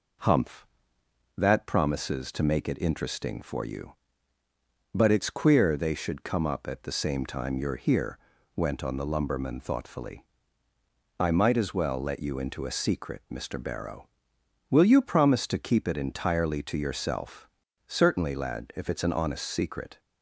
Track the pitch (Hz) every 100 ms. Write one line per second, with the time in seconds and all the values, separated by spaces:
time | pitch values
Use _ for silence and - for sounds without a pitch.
0 | _ _ 113 73 - - _ _ _ _
1 | _ _ _ - 95 107 - 98 73 71
2 | - 67 65 - 76 76 - 71 87 76
3 | 69 - 64 55 - 60 55 50 50 -
4 | _ _ _ _ _ _ _ _ _ 95
5 | 110 107 - - 156 143 90 73 80 78
6 | - 71 - 90 78 67 - 67 - -
7 | 78 67 65 67 64 65 71 65 - 110
8 | 58 - _ _ _ - 80 69 69 65
9 | 71 78 71 67 65 64 - 62 - -
10 | 55 50 _ _ _ _ _ _ _ _
11 | _ - 90 85 110 120 98 95 76 65
12 | 69 69 73 67 67 - 67 - - 92
13 | - - _ 65 - 65 62 57 53 50
14 | - _ _ _ _ _ _ 135 196 269
15 | 262 170 143 127 - 98 - 117 - 73
16 | 69 - 92 85 80 76 - 78 71 -
17 | - 52 50 - - _ _ _ _ -
18 | 170 - 78 67 65 57 - - 85 82
19 | 85 67 80 67 - - 87 - - -
20 | _ _